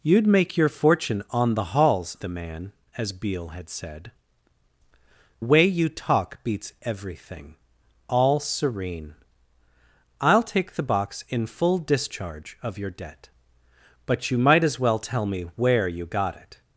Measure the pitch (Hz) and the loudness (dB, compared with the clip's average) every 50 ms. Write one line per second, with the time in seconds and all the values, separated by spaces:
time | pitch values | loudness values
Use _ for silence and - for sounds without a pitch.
0 | _ 151 175 226 214 208 202 196 180 - - 165 160 147 - - - 151 170 165 | _ 4 4 6 6 6 4 4 2 2 2 2 2 2 0 2 4 4 4 4
1 | - - 113 101 - _ - 120 120 120 110 107 98 85 98 139 156 151 110 92 | 0 -4 -4 -4 -4 _ -2 0 2 2 2 0 -2 -2 2 4 4 4 4 0
2 | 85 - - _ - 90 87 85 85 82 80 80 90 98 _ _ _ _ _ - | -4 -10 -12 _ -8 -8 -8 -8 -8 -8 -10 -10 -12 -14 _ _ _ _ _ -8
3 | 113 101 95 92 110 101 95 87 85 80 80 90 85 - - - - 82 76 78 | -8 -8 -8 -6 -6 -4 -4 -4 -8 -10 -12 -14 -14 -12 -12 -12 -12 -12 -12 -14
4 | 85 - _ _ _ _ _ _ _ _ _ _ _ _ _ _ _ _ _ _ | -16 -18 _ _ _ _ _ _ _ _ _ _ _ _ _ _ _ _ _ _
5 | _ _ _ _ _ _ _ _ 117 117 147 156 170 196 185 170 165 156 - - | _ _ _ _ _ _ _ _ 2 4 6 6 6 4 2 0 -2 -2 -2 -8
6 | - - 147 107 87 - - - _ 123 107 98 - - _ _ - 123 107 95 | 0 2 2 2 2 -2 -12 -8 _ -4 -4 -4 -8 -14 _ _ -8 -6 -6 -6
7 | 98 95 85 - - - 90 80 73 73 76 _ _ _ _ _ _ _ _ _ | -8 -12 -12 -12 -14 -16 -14 -14 -14 -20 -20 _ _ _ _ _ _ _ _ _
8 | _ - 123 123 127 135 143 147 - - - - 143 135 117 98 92 90 87 82 | _ -2 2 2 4 4 2 0 -2 -6 -6 -2 -2 -2 -2 -2 -6 -6 -6 -8
9 | 76 76 78 _ _ _ _ _ _ _ _ _ _ _ _ _ _ _ _ _ | -10 -14 -16 _ _ _ _ _ _ _ _ _ _ _ _ _ _ _ _ _
10 | _ _ _ _ 135 147 185 226 233 - - 202 185 - - - 147 123 113 101 | _ _ _ _ 2 4 4 4 2 0 -2 -2 -2 -2 -6 -8 -2 0 0 -2
11 | 101 - - - - _ 131 120 113 110 - - 175 175 185 185 156 - 143 127 | -2 -4 -10 -16 -10 _ -4 -4 -4 -4 -4 0 0 2 2 0 0 0 0 0
12 | - - - - 98 87 78 76 78 - - _ - 117 92 101 101 98 90 - | 0 -8 -10 -10 -10 -10 -10 -12 -16 -18 -18 _ -10 -10 -8 -6 -8 -8 -8 -10
13 | 87 78 - _ - _ _ _ _ _ _ _ _ _ _ _ _ _ _ _ | -14 -14 -14 _ -20 _ _ _ _ _ _ _ _ _ _ _ _ _ _ _
14 | _ - 127 120 - - 131 120 123 139 156 170 165 151 123 127 127 120 110 110 | _ -2 -2 -2 0 -2 0 4 6 6 6 6 4 0 0 0 0 0 0 0
15 | - - 127 120 107 101 98 92 87 85 _ - 120 127 123 117 98 90 85 87 | -2 -4 -4 -2 -2 -2 -4 -4 -6 -8 _ 0 2 2 4 2 2 0 -4 -6
16 | 85 82 - 104 98 90 - - - _ - _ _ _ _ | -8 -4 -2 -2 -2 -2 -4 -8 -20 _ -20 _ _ _ _